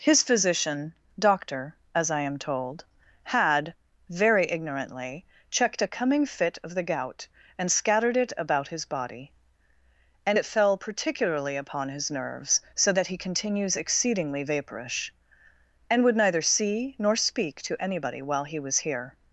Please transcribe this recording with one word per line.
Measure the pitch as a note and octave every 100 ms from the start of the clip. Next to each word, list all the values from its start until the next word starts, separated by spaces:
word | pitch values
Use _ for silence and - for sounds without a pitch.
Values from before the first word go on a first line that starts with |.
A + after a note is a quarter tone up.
His | - D4+
physician, | - A#3 F3+ E3+ D#3 D3 D#3 - _ -
Doctor, | G#3 F#3+ - C3+ C#3 - _
as | E3+ E3
I | D3+
am | C#3+ C#3
told, | - C3 B2+ E3 - _ _ _
had, | - B3 F3 D3 D3+ - _ _ -
very | F3 G#3+ G#3+ F3
ignorantly, | E3 D#3+ C#3 B2+ B2+ B2+ D3 _ _ _
checked | - A#3+ -
a | G3+
coming | - B3+ C#4+
fit | C#4+ - E3+ -
of | E3
the | F3+
gout, | E3+ D3+ B2+ - - _ -
and | - F3+
scattered | - - G#3+ A#3 B3
it | B3
about | - D#3+ C#3+ C#3
his | E3
body; | - C#3+ B2 A2+ C#3 _ _ _ _ _ _ _ _ _
and | - G#3
it | -
fell | A3 G3+ G3
particularly | - G#3 D#4+ - G3+ D3+ C#3 C#3
upon | C#3 D3 C3+
his | C#3+ -
nerves, | C#3+ B2+ B2+ C#3+ - - -
so | -
that | F#3 F3+
he | F3+
continues | F#3 F3 G#3 G3+ G3 -
exceedingly | A#2+ - B3 A3+ D3+ C#3
vaporish; | C#3 D3 C#3 A2 B2 - - _ _ _ - _ _ _ _
and | A#3+
would | B3 A3+
neither | G3+ E3+
see | D3+ - G#3 G#3+ C4 C4+
nor | G#3
speak | A3+ - - E3 -
to | - -
anybody | F#3+ F3+ C3+ B2
while | C#3 C#3 C#3+
he | D#3
was | C3+ B2+
here. | D#3 B2+ B2+ _ _